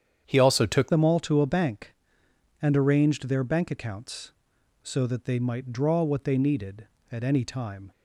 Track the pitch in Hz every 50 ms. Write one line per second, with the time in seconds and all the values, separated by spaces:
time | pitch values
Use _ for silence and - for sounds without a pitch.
0 | _ _ _ _ _ _ - 131 127 135 - - 120 101 - 143 127 - 170 160
1 | 156 156 165 170 - - 151 147 147 131 - 180 180 135 104 - - - _ _
2 | _ _ _ _ _ _ _ _ _ _ _ _ - 147 143 143 135 139 143 147
3 | 147 151 151 - - 123 135 135 131 120 160 165 175 - 143 - - 117 98 101
4 | - - - - - - _ _ _ _ _ _ _ _ _ _ _ - - 139
5 | 127 117 127 117 _ - 123 120 123 123 117 123 131 127 117 117 143 151 165 170
6 | 165 147 143 135 _ 147 135 131 135 143 147 117 101 95 98 110 107 _ _ _
7 | _ _ 123 117 117 131 143 135 117 - - 135 120 104 98 98 98 98 _ _